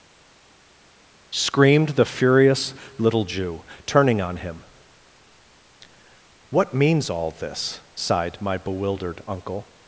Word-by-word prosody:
screamed 145 +2 +5
the 125 -5 +3
furious 135 +1 +4 0.2
little 115 -1 +2
Jew, 90 -1 -7 0.2
turning 130 -8 +4
on 90 -1 -6
him. 85 -1 -12 1.9
"What - - +1
means 145 +1 +2
all 85 -1 -4
this?" 80 - -7
sighed 85 0 -2
my 100 -2 -3
bewildered 95 -1 -6
uncle. 95 -3 -9
100 Hz, 95 wpm, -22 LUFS, 90-135 Hz, 1.9 s, screamed